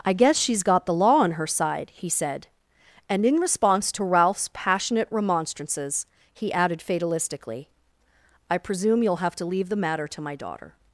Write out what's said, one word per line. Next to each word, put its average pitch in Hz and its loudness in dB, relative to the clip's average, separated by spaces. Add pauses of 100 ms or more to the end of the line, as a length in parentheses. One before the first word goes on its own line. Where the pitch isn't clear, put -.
"I 190 2
guess 247 6
she's 214 0
got 180 2
the 180 0
law 208 4
on 185 4
her 156 -4
side," 151 -4
he - -10
said; 143 -4 (600)
and 202 0
in 269 6
response 214 2
to 208 -4
Ralph's 180 4
passionate 196 0
remonstrances 160 -4 (260)
he - -6
added 175 0
fatalistically: 165 -6 (840)
"I 180 0
presume 214 0
you'll 180 2
have 175 -4
to 175 -6
leave 185 -2
the 214 -2
matter 160 -2
to - -12
my 147 -8
daughter." 87 -12 (180)